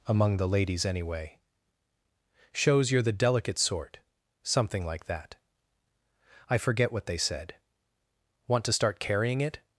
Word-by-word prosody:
Among 105 Hz, -3 st, +3 dB
the 95 Hz, -1 st, 0 dB
ladies 95 Hz, -1 st, +1 dB
anyway. 85 Hz, -5 st, -5 dB, 1.1 s
Shows 140 Hz, -3 st, +4 dB
you're 130 Hz, -1 st, +5 dB
the 115 Hz, -1 st, +1 dB
delicate 120 Hz, +2 st, +1 dB
sort, -, -, 0 dB, 0.4 s
something 100 Hz, -4 st, 0 dB
like 80 Hz, -1 st, -8 dB
that. -, -, -8 dB, 1.1 s
I -, -, +3 dB
forget 120 Hz, -1 st, +1 dB
what 110 Hz, -4 st, -6 dB
they 85 Hz, -, -5 dB
said. -, -, -2 dB, 0.9 s
Want 125 Hz, -2 st, +1 dB
to 115 Hz, -, +1 dB
start 110 Hz, -3 st, +2 dB
carrying 115 Hz, +6 st, 0 dB
it?" 150 Hz, +2 st, -3 dB
105 Hz, 135 wpm, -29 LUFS, 95-125 Hz, 1.1 s, you're